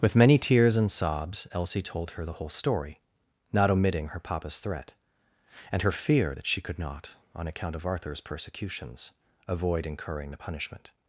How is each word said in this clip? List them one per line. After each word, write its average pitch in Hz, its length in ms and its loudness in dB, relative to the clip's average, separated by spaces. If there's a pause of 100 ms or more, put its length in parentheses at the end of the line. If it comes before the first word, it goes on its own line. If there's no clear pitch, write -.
With 107 140 2
many 127 240 10
tears 117 380 6
and 107 140 4
sobs 78 600 -2
Elsie 87 320 -2
told 85 280 -6
her 85 140 -8
the 82 80 -8
whole 80 160 -8
story, 76 540 -4 (500)
not 101 180 6
omitting 92 380 2
her 82 120 -8
papa's 80 380 -6
threat, 82 360 -8 (760)
and 95 120 0
her 101 100 4
fear 104 420 2
that - 140 -10
she - 160 -2
could - 160 -6
not, 71 380 -8 (180)
on 82 140 -6
account 80 260 -6
of 80 100 -8
Arthur's 87 360 -4
persecutions, - 920 -10 (380)
avoid 85 400 0
incurring 76 420 -8
the 73 80 -12
punishment. - 560 -10 (180)